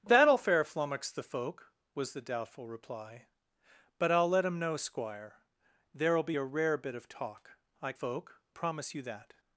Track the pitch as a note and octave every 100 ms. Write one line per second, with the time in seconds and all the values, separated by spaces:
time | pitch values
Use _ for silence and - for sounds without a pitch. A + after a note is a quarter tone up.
0 | - A#3+ D4+ C4 - E3+ D3 D#3+ D3 C#3
1 | - - C3+ C3 B2+ F3+ - _ _ -
2 | C3+ C#3+ A#2+ A#2+ A2 - A#2 A2+ - A#2
3 | A2 A#2+ _ _ _ _ _ - _ _
4 | E3+ E3+ F3 F#3 F#3 F3 E3 D3+ - -
5 | A2+ G#2 G#2+ - _ _ _ _ _ C3+
6 | D#3+ E3+ D#3 D3+ C3+ D3 D#3+ D3 C#3 A#2+
7 | - - A#2 G#2 - - _ _ C3+ C3
8 | B2+ C3+ - - _ - E3+ D#3 C#3 D3
9 | B2 G#2 - - _